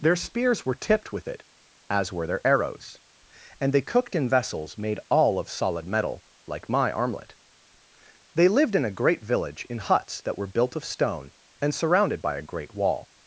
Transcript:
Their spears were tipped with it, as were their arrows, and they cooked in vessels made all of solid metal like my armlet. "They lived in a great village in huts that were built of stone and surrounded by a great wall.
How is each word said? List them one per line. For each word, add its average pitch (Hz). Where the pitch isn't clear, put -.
Their 160
spears 240
were 131
tipped -
with 82
it, -
as 98
were 85
their 87
arrows, 101
and 139
they 139
cooked 247
in 135
vessels 113
made 107
all 120
of 85
solid 85
metal 95
like 76
my 120
armlet. 110
"They 170
lived 220
in 143
a 104
great 120
village 90
in 120
huts -
that 90
were 98
built 117
of 151
stone 82
and 147
surrounded 165
by 73
a 73
great 78
wall. 95